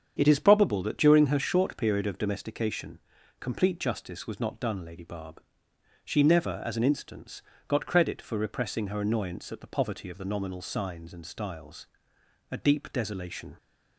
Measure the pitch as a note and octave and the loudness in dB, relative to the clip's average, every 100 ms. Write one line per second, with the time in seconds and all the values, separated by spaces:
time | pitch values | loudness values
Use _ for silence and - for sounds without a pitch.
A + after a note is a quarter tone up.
0 | _ - D3 C#3+ - G#3 F#3 G2+ F#2 - | _ 2 4 6 8 8 6 2 -2 4
1 | D3 D3+ C#3+ C#3+ - F3+ F#3 - A2 G2+ | 8 8 6 2 2 0 0 0 0 2
2 | G2 F#2 G2+ G2 - - A2 - F2 E2+ | 0 -2 -2 -2 -6 -4 -4 -4 -10 -14
3 | _ _ _ _ - A#2 F#3+ F3+ - - | _ _ _ _ -8 0 0 2 -4 -4
4 | - F2+ - G#2 A2+ - A#2+ G2 E2 E2+ | -8 -10 -8 -4 -4 -2 -4 -4 -8 -12
5 | E2+ E2+ D#2+ - _ _ _ _ _ _ | -12 -10 -12 -16 _ _ _ _ _ _
6 | - D3+ C#3+ E3+ G2+ F2+ A2+ A2 B2 D3 | -2 4 6 4 2 -4 -4 0 0 0
7 | - F2 - - _ _ _ C#3+ - F3 | -6 -14 -14 -18 _ _ _ -2 2 2
8 | D3 - - G#2+ G#2+ - A2+ - G2+ G#2 | 2 -4 -6 -4 -2 -4 -4 -4 -4 -2
9 | G#2 A2+ F#2 F2+ - A2 - - B2 G2 | 0 0 -2 -6 -10 -12 -6 -2 -2 -4
10 | F2+ F2 G2 G#2 G2 F2+ - A#2 F#2+ E2+ | -10 -8 -4 -2 -4 -6 -6 -4 -4 -6
11 | E2+ E2+ D#2+ - G#2 E2 D2+ - - _ | -12 -12 -14 -8 -8 -8 -14 -18 -20 _
12 | _ _ _ _ _ A#2+ D3 D3 - C3 | _ _ _ _ _ -2 0 0 -2 -6
13 | G#2 G2 F2+ - D#2 D2+ _ _ _ | -4 -6 -6 -10 -12 -16 _ _ _